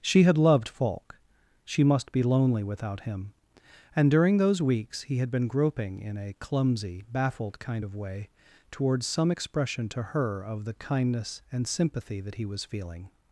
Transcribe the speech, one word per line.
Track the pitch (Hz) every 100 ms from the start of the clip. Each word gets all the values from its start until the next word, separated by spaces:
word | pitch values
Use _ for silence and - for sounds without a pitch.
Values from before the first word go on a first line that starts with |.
She | - 190
had | 180 156
loved | 160 143 113
Falk; | - 120 87 _ - _ _ _ _
she | - -
must | 143 139 -
be | 131
lonely | 123 131 131 113
without | 101 104 107 98
him, | - 98 101 _ _ - _ - _
and | - 147
during | 156 175 202
those | 196 190
weeks | 135 117 107 -
he | - 127
had | 123
been | 123 120
groping | 127 151 139 101 95
in | 104 104
a | 101
clumsy | 98 - 139 131 117 101 90 101
baffled | 131 131 - 107 -
kind | - 117
of | 104
way | 104 101 98 104 _ _ _ _
towards | - 135 131 123
some | - 165
expression | 175 - 156 131 - 110
to | -
her | 110 156 120 98
of | 98 107 107
the |
kindness | 110 - 139 123 120 107 - _
and | 123 120
sympathy | - 165 120 - 101
that | 98 110
he | 107
was | 98
feeling. | - 104 87 85 95 _ _